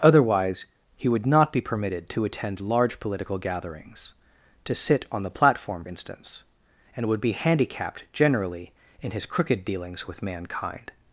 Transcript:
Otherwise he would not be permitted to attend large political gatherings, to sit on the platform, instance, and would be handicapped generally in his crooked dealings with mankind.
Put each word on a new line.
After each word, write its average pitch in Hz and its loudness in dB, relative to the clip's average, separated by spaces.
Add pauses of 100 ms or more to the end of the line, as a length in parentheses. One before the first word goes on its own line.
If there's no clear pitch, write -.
Otherwise 107 4 (320)
he - -2
would 117 2
not 151 4
be 127 0
permitted 95 -4
to 110 -2
attend 101 -6
large 117 0
political 98 -6
gatherings, 90 -8 (520)
to - -2
sit - 4
on 104 -6
the 95 -6
platform, 98 2
instance, - -10 (520)
and 120 -2
would 110 2
be 113 2
handicapped 139 -2
generally 95 0 (280)
in 123 -6
his 107 -4
crooked 127 0
dealings 90 -6
with - -12
mankind. 90 -8 (200)